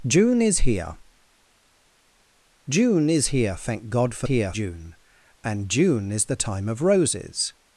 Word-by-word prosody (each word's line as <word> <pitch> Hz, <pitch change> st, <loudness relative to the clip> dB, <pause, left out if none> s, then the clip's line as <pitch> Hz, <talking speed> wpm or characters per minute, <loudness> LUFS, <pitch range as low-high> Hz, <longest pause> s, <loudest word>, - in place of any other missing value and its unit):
June 225 Hz, -, +5 dB
is 215 Hz, -5 st, +4 dB
here 100 Hz, -, -3 dB, 1.7 s
June 175 Hz, -, +3 dB
is 155 Hz, -6 st, +3 dB
here; 115 Hz, -9 st, -1 dB
thank 110 Hz, +4 st, -8 dB
God 120 Hz, +1 st, 0 dB
for -, -, -5 dB
here 115 Hz, -8 st, 0 dB
June! 85 Hz, -5 st, -9 dB, 0.5 s
And 100 Hz, -3 st, -5 dB
June 120 Hz, -, +2 dB
is 105 Hz, 0 st, +1 dB
the 135 Hz, -, -3 dB
time 100 Hz, -3 st, -4 dB
of 115 Hz, +5 st, -5 dB
Roses. 185 Hz, -4 st, +1 dB
120 Hz, 140 wpm, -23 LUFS, 105-165 Hz, 1.7 s, June